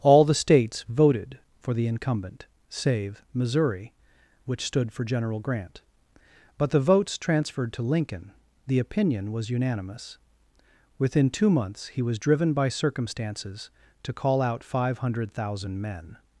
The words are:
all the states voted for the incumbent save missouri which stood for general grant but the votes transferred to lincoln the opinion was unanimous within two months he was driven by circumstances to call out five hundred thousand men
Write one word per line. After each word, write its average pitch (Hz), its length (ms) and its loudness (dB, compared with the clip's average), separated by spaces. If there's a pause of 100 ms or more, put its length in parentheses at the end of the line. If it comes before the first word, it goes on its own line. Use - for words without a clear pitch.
all 143 220 10
the 151 80 2
states 127 560 4
voted 131 480 2 (240)
for 123 140 -4
the 117 100 0
incumbent 113 640 -4 (240)
save 104 500 -2 (140)
missouri 123 580 -2 (520)
which 127 200 -6
stood 123 260 -2
for - 120 -8
general 113 340 -4
grant 110 440 -8 (760)
but 143 140 0
the 156 80 4
votes 190 400 2
transferred 151 540 -2
to 120 100 -6
lincoln 117 480 -4 (340)
the 131 140 0
opinion 117 520 0
was 113 200 -6
unanimous 117 680 -4 (800)
within 135 320 2
two 208 220 2
months 104 380 -2
he - 120 -6
was 117 160 -2
driven 151 360 2
by 139 140 0
circumstances 110 1000 -6 (320)
to - 100 -8
call 135 300 0
out 120 220 -2
five 127 360 -2
hundred 117 340 -4
thousand 101 460 -6
men 92 380 -10 (220)